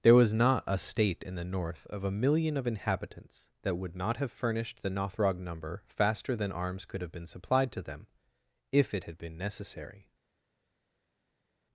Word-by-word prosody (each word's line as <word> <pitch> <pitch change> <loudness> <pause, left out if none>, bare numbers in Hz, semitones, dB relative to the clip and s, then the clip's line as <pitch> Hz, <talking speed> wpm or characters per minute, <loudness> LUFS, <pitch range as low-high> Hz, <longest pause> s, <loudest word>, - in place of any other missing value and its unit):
There 115 +1 +12
was 120 -3 +8
not 120 +2 +5
a 95 -1 0
state 100 -4 +1
in 90 - -8
the 85 -1 -4
North 90 -3 -4
of 100 -2 -6
a 100 - +1
million 145 +9 +3
of 135 - -2
inhabitants 115 -4 -4
that 95 - 0
would 90 -1 -6
not 105 +6 -1
have 135 -3 -2
furnished 115 -1 -2
the 100 - -1
nothrog 95 0 +1
number 85 +1 -7
faster 110 +4 +1
than 105 -3 -1
arms 90 +1 -4
could 95 - -7
have 90 -2 -6
been 85 -1 -10
supplied 130 +9 +1
to - - -6
them, - - -10 0.6
if 140 -6 +4
it 95 - -2
had 85 -2 -11
been 85 -1 -10
necessary. 100 +3 -7
100 Hz, 180 wpm, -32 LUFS, 90-115 Hz, 0.6 s, There